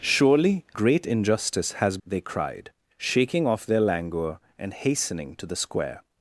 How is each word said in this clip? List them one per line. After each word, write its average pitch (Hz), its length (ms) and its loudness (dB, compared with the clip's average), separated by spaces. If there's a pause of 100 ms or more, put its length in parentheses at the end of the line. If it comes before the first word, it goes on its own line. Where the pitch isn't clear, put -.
"Surely 156 680 4
great 120 340 2
injustice 107 680 0 (100)
has," 98 220 0
they 92 140 -4
cried, 71 520 -8 (260)
shaking 131 500 2
off 110 180 0
their 110 140 2
languor 85 600 0 (180)
and 98 140 -8
hastening 82 640 -4
to - 100 -12
the 87 80 -6
square. - 460 -4 (200)